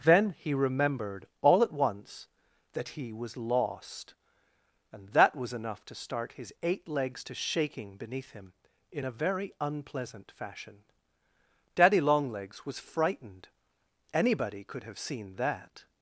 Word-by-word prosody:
Then 175 +4 +8
he 150 - -3
remembered 130 - 0
all 145 - +8
at 235 - +4
once 130 -9 -2 0.5
that - - -5
he 125 -7 -8
was 115 +1 -8
lost. 120 +1 -2 0.8
And 100 -2 -16
that - - +8
was 125 -3 -5
enough 115 -3 -7
to - - -14
start - - -6
his - - -12
eight 175 +1 -1
legs 135 -4 -3
to - - -10
shaking 135 - -2
beneath 130 +5 -8
him 95 -4 -16 0.4
in 140 -3 -5
a 130 - -3
very 185 - -2
unpleasant 140 -7 -6
fashion. 105 -2 -11 0.9
Daddy 185 +2 +9
Longlegs 135 -10 +1
was 140 - -6
frightened. 130 - -3 0.7
Anybody 100 -1 +1
could - - -10
have - - -13
seen 95 -3 -7
that. - - -4
130 Hz, 140 wpm, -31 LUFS, 105-150 Hz, 0.9 s, Daddy